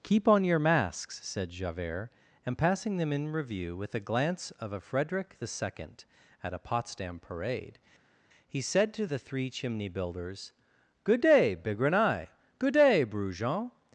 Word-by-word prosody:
"Keep 210 +2 +2
on 210 -3 +8
your 175 -3 +4
masks," 155 - +1
said 95 -4 -5
Javert. 90 +3 -6 0.3
And 125 0 -4
passing 190 +5 +1
them 160 -4 0
in 145 +1 -2
review 105 - -5
with 100 +2 -8
a 120 - -1
glance 140 - -1
of 110 -2 -8
a 100 - -5
Frederick 155 - -3
the 120 - -6
Second. - - -8 0.4
at - - -6
a - - -7
Potsdam 120 -7 -5
parade, - - -7 0.7
he 135 - -4
said 205 - +2
to 215 -1 -2
the 145 -10 -3
three 130 0 -5
"chimney 120 -6 -5
builders": 90 +1 -7 0.5
"Good 220 +5 +4
day, 300 - +7
Bigrenaille! 130 - +2 0.3
good 275 +2 +1
day, 285 - +8
Brujon! 105 - -3
130 Hz, 155 wpm, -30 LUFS, -, 0.7 s, on